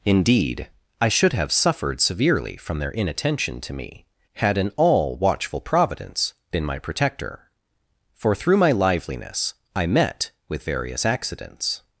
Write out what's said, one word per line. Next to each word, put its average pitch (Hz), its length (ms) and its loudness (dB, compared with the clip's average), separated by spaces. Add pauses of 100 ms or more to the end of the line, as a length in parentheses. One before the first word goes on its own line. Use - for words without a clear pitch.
Indeed, 98 640 4 (300)
I 113 100 2
should 180 240 4
have 80 180 -2
suffered - 500 0
severely 87 560 0
from 78 220 -4
their 71 120 -2
inattention 104 680 -2
to - 120 -10
me - 320 -10 (300)
had 104 220 2
an 98 180 0
all 107 400 2
watchful 78 460 0
Providence - 720 -2 (180)
been 80 140 -2
my 73 140 -6
protector: - 720 -6 (640)
for 107 220 2
through 185 220 2
my 180 140 6
liveliness, 92 800 0 (220)
I 90 100 0
met 113 460 0 (180)
with 76 140 -6
various 62 420 -4
accidents. - 760 -6 (160)